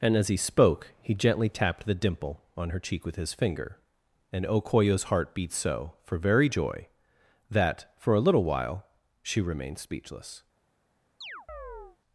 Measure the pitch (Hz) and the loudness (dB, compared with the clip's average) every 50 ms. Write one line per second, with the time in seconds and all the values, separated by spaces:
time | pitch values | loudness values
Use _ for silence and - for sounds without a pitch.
0 | - 113 110 110 98 - 101 90 - - - - 131 92 73 - - - _ _ | 4 4 4 4 4 2 0 0 -2 0 6 6 6 6 6 2 -6 -20 _ _
1 | _ - 110 95 - 120 107 - 113 107 - - 107 90 85 - - 107 98 87 | _ -4 -2 2 2 2 2 2 0 -2 0 0 0 0 0 -2 -2 -4 -2 0
2 | 113 101 85 - 76 71 71 - _ _ _ 85 87 85 82 92 - - 95 82 | 0 -2 -2 -2 -6 -8 -8 -10 _ _ _ -8 -6 -6 -6 -6 -6 -6 -6 -6
3 | - 82 80 - 80 - - - 127 101 78 71 62 - - _ _ _ _ _ | -6 -8 -6 -6 -8 -8 -4 -2 -2 -2 -2 -4 -8 -10 -12 _ _ _ _ _
4 | _ _ _ _ _ _ - 92 90 80 107 107 - - - 113 104 101 98 95 | _ _ _ _ _ _ -6 -4 -2 0 0 -2 0 2 4 4 6 6 4 2
5 | - - 101 87 78 - _ 98 90 82 - - - 85 69 57 67 82 - _ | 2 0 0 0 0 -2 _ -6 -6 -4 -6 -4 -2 -2 -2 -4 -6 -12 -14 _
6 | _ - - 82 82 101 107 127 147 143 113 90 76 55 50 - - _ _ _ | _ -8 -6 -2 2 4 4 4 4 2 0 -2 -2 -2 -4 -8 -14 _ _ _
7 | _ _ _ _ _ _ _ _ _ _ 107 107 90 80 71 - - _ _ _ | _ _ _ _ _ _ _ _ _ _ 2 2 2 2 0 -4 -12 _ _ _
8 | - 120 110 104 120 185 180 123 90 78 71 65 62 58 80 98 - _ _ _ | 0 2 2 4 4 4 4 4 2 2 -2 -2 -4 -6 -8 -10 -12 _ _ _
9 | _ _ _ _ _ - - 113 95 87 80 71 65 67 76 - - _ - 60 | _ _ _ _ _ -4 -2 -2 -2 -2 -4 -6 -6 -8 -10 -12 -10 _ -10 -10
10 | - - 76 - - - - - _ _ _ _ _ _ _ _ _ _ _ _ | -10 -14 -16 -16 -16 -16 -18 -20 _ _ _ _ _ _ _ _ _ _ _ _
11 | _ _ _ _ - - 1077 - 880 - 622 571 539 494 453 427 403 381 349 _ | _ _ _ _ -16 -16 -16 -18 -18 -18 -16 -16 -14 -14 -14 -16 -16 -18 _ _
12 | _ _ | _ _